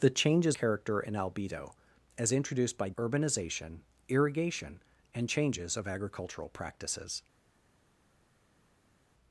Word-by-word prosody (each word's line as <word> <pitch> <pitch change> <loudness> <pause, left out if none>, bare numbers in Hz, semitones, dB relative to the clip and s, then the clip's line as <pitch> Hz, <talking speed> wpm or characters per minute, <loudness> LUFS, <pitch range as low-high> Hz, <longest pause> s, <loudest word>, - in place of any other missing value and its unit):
The 135 - +9
changes 150 +2 +5
character 110 -5 +1
and 105 0 -4
albedo, 95 +1 -4 0.5
as 115 0 +4
introduced 130 -3 +2
by 95 -1 -2
urbanization, 115 - 0 0.3
irrigation, 145 - +2 0.3
and 120 0 -2
changes 115 - +1
of 110 - -5
agricultural 95 -1 -6
practices. - - -5
115 Hz, 95 wpm, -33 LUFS, 95-140 Hz, 0.5 s, The